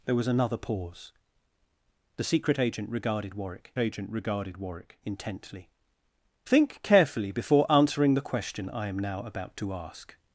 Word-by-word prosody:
There 125 - +1
was 120 0 0
another 125 -2 +1
pause. 90 -8 -8 1.1
The - - -3
secret 155 -3 +1
agent 115 -5 -1
regarded 105 -4 -4
Warwick 95 -3 -10
agent 110 -4 -2
regarded 100 -4 -5
Warwick 90 -3 -11
intently. 100 -2 -9 0.7
"Think 280 +2 +4
carefully 145 - +5
before 145 +6 +4
answering 145 -1 +5
the 135 - -2
question 105 -5 -5
I 105 - -5
am 95 -1 -5
now 100 -1 -4
about 100 -5 -10
to 100 -3 -5
ask. 85 -3 -12
110 Hz, 145 wpm, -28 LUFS, 95-125 Hz, 1.1 s, carefully